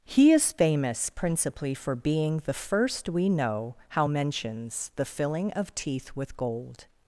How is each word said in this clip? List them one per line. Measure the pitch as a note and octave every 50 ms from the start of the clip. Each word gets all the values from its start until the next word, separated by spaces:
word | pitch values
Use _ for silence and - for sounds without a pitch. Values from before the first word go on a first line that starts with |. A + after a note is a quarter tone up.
| _
He | - - C4 C#4 D4+
is | D#4+ D4+ - -
famous | - - E3+ D#3+ D3+ C#3+ C#3 B2 A2+ - - -
principally | _ - - E3+ E3 D#3 - D3 - - D3+ C3+ C3+
for | - - C#3 C3
being | B2 - D3+ D3+ D#3 D#3 D#3 D#3+ D#3 -
the | - C3+
first | - - - G3 G3+ A#3+ C4 - - -
we | G3+ E3 F3 F3+ G3
know | F#3+ D#3 C3 A2+ G#2+ G#2+ A2+ A#2+ B2 - - _
how | - D#3 D3+
mentions | D3 D3 C#3+ C#3+ D3 C#3+ - - A2+ A2 A2+ A#2 A#2 - - - - _
the | - C3+
filling | - - - D3 C#3+ D#3 D#3+ F#3+ G#3 -
of | G3 G3+ - _
teeth | - - D3+ C3+ C3 - - -
with | C3+ C3+ - -
gold. | - C3 A#2+ A#2 A#2 B2+ B2+ B2 - - _ _ _ _